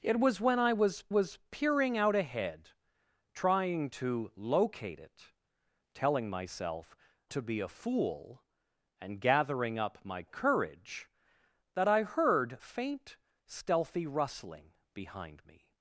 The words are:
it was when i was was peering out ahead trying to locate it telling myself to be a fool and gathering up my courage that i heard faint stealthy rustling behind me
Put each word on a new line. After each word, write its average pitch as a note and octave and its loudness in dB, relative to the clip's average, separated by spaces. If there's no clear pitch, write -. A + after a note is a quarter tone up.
it A3+ 2
was A3+ 4
when B3 4
i A#3+ 4
was G#3 2
was G3 0
peering C#4 0
out G#3 2
ahead A2 -2
trying F3+ 0
to A#2+ -2
locate A#2 0
it - -20
telling C3+ 2
myself F#2 -6
to C#3+ -2
be A2 -2
a F#2+ -2
fool A#2+ -4
and G2 -10
gathering B2+ 2
up G#2+ -4
my F2+ -6
courage A2 -2
that F#3 2
i G#3+ 6
heard E3 2
faint - -8
stealthy E3 -2
rustling G2+ -6
behind F2 -10
me D#2 -20